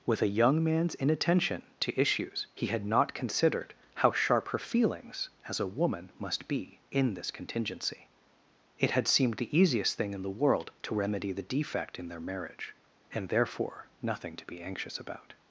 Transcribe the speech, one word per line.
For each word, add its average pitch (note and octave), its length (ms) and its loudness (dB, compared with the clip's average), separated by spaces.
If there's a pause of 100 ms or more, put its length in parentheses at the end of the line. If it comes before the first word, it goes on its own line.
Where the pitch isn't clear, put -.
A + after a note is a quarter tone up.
With A2+ 200 2
a G2+ 140 2
young C3+ 260 6
man's D#3+ 320 0
inattention D#3 680 2 (180)
to - 200 -2
issues - 560 -2
he A#2+ 120 -2
had G#2+ 200 -2
not A#2+ 260 4
considered - 640 0 (200)
how A#2+ 160 6
sharp - 360 2
her - 100 -2
feelings A#2 720 -2 (180)
as - 120 -4
a G2+ 80 0
woman G2 500 -2
must - 300 -6
be C3 320 -6 (100)
in C3 240 2
this F#2 160 -6
contingency. - 800 -6 (720)
It C3 120 4
had B2 160 2
seemed A#2+ 300 4
the B2+ 180 -4
easiest D3 400 4
thing G2+ 200 -2
in F#2+ 80 -6
the G2 160 -4
world A#2+ 320 2 (120)
to - 120 -4
remedy G2+ 380 0
the F#2 100 -4
defect B2+ 560 -4
in F2+ 80 -8
their E2+ 120 -10
marriage, F2 560 -8 (380)
and F#2+ 160 -4
therefore - 600 -2 (120)
nothing G#2+ 360 -4
to - 100 -14
be F2 120 -10
anxious F#2 400 -8
about. - 360 -12 (160)